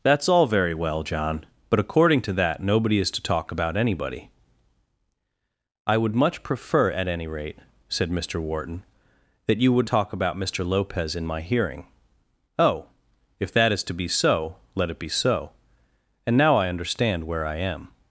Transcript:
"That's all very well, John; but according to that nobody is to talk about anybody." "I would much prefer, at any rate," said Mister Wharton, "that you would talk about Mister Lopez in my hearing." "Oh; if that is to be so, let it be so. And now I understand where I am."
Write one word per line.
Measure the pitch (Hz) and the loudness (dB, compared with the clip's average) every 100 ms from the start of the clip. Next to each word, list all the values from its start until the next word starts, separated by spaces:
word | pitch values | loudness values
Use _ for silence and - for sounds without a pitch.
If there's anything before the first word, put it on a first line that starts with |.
"That's | 135 143 - | 4 2 4
all | 180 143 | 4 4
very | 104 87 | 2 2
well, | 80 82 78 | 0 -2 -2
John; | 78 80 78 78 - _ _ | -4 -2 -2 -4 -8 _ _
but | 107 | 0
according | 98 156 170 143 | 2 4 4 4
to | 107 | 0
that | 92 87 78 | 0 0 0
nobody | 95 107 113 104 | 0 2 2 0
is | 92 | 0
to | - | -4
talk | - 85 - | -2 -2 -2
about | 82 82 90 | -4 -2 0
anybody." | 117 85 67 62 - _ _ _ _ _ _ _ _ _ _ _ _ _ _ _ - | -2 -2 -4 -8 -14 _ _ _ _ _ _ _ _ _ _ _ _ _ _ _ 0
"I | 110 | 2
would | 113 113 | 2 2
much | 151 - | 0 0
prefer, | - 131 - 156 101 | -6 -6 0 2 2
at | 90 90 | 0 -2
any | 85 82 | -2 -4
rate," | 78 76 - - _ _ | -6 -8 -10 -20 _ _
said | - 90 | -4 -2
Mister | 87 - 90 | -2 -4 -6
Wharton, | 80 78 69 87 - _ _ _ _ _ - | -4 -4 -6 -10 -14 _ _ _ _ _ -2
"that | 110 | 2
you | 127 | 4
would | 123 117 | 4 2
talk | 117 101 | 0 0
about | 92 92 95 | -2 -4 -2
Mister | 92 - 90 | -6 -4 0
Lopez | 95 95 - 80 85 | 0 0 -4 -4 -4
in | 82 | -4
my | 80 | -6
hearing." | 85 120 90 67 - _ _ _ _ _ _ - | -2 -2 -2 -6 -16 _ _ _ _ _ _ 2
"Oh; | 165 80 - _ _ _ _ _ | 2 2 -10 _ _ _ _ _
if | 95 | -2
that | 117 113 | 2 4
is | 101 | 2
to | - | -4
be | 87 87 | -6 -4
so, | - 165 92 80 - _ - | 0 2 2 -2 -10 _ -4
let | 85 | -4
it | 80 | -4
be | 80 | -6
so. | - 131 95 71 _ _ _ _ _ _ _ - | -2 0 -2 -4 _ _ _ _ _ _ _ 0
And | 120 | 2
now | 156 123 | 4 4
I | 92 | 2
understand | 87 85 - 120 87 | -2 -6 -2 0 0
where | 80 82 78 | -4 -4 -4
I | 78 | -4
am." | 95 78 - _ _ | -4 -6 -12 _ _